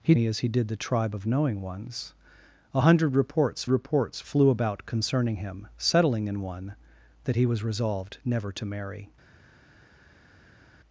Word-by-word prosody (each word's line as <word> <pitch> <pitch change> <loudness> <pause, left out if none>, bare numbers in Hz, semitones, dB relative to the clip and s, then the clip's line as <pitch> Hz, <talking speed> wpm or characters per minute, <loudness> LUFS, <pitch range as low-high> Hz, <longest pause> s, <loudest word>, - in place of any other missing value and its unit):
He 165 - +7
me 115 -7 +5
as 110 0 -1
he 120 - 0
did 120 -1 0
the 110 - -4
tribe 110 -1 -1
of 105 0 -8
knowing 125 -3 +1
ones; 105 +6 -9 0.6
a 130 - +3
hundred 160 -2 +6
reports 140 +1 +1
reports 130 +1 0
flew 140 -1 +4
about 110 -5 -1
concerning 115 0 0
him, 100 +1 -10
settling 135 -11 +3
in 100 0 -4
one, 95 +2 -9 0.5
that 125 - 0
he 125 +2 +4
was 120 -3 -1
resolved 105 -3 -3
never 115 -6 -2
to 100 - -7
marry. 100 0 -9
115 Hz, 155 wpm, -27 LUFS, 100-130 Hz, 0.6 s, He